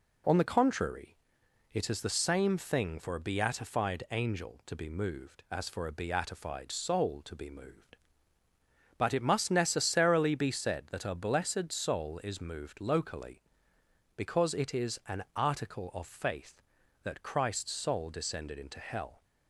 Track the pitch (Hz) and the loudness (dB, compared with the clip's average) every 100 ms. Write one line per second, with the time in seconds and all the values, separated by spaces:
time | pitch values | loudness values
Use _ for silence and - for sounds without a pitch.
0 | _ _ - 175 165 - 254 - 78 64 | _ _ 6 6 8 6 6 4 -2 -2
1 | - _ _ _ _ _ _ 107 - 113 | -12 _ _ _ _ _ _ -2 0 -2
2 | 107 - - 180 196 190 - 139 92 80 | 0 0 2 4 4 2 2 0 0 -4
3 | - 85 85 98 110 - 107 120 101 90 | -4 -4 0 2 0 -2 -2 0 0 -2
4 | - 113 117 98 64 60 - 80 78 82 | -2 0 0 0 -6 -12 -12 -8 -6 -2
5 | 101 69 65 - _ 87 - - 82 78 | -2 -4 -12 -20 _ -6 -6 -6 -6 -4
6 | 87 87 90 - - 69 67 - - 180 | 0 0 0 -6 -6 -8 -8 -8 0 2
7 | 120 73 - 73 73 71 65 - _ - | 2 -2 -12 -12 -12 -12 -14 -18 _ -20
8 | _ _ _ _ _ _ _ _ _ _ | _ _ _ _ _ _ _ _ _ _
9 | 117 127 120 208 - 180 170 151 - - | 0 2 2 2 4 4 4 2 2 6
10 | 170 170 156 143 143 - 117 78 71 87 | 6 6 4 2 0 0 -2 -2 -4 -6
11 | 104 87 104 143 180 185 170 - - 104 | -4 -2 2 2 2 -2 -2 -4 0 0
12 | 76 85 104 92 85 80 73 - 104 160 | -2 -6 -6 -6 -6 -6 -8 -6 2 2
13 | - 76 64 64 _ _ _ _ _ _ | 2 -10 -12 -16 _ _ _ _ _ _
14 | _ - 101 170 170 156 139 127 120 - | _ -8 -2 2 2 2 0 0 -2 -4
15 | - 98 - - 139 143 120 - 90 92 | -6 -6 -4 0 0 0 -6 -8 -8 -8
16 | 87 - 131 78 - - _ _ _ _ | -10 -2 -2 -2 -10 -20 _ _ _ _
17 | 101 - - 143 127 - - - - 110 | -8 -8 -4 0 0 -2 -6 -4 0 0
18 | 80 82 - 85 76 71 69 - - 113 | -2 -6 -6 -6 -6 -8 -10 -12 -8 -6
19 | 73 - _ _ | -6 -12 _ _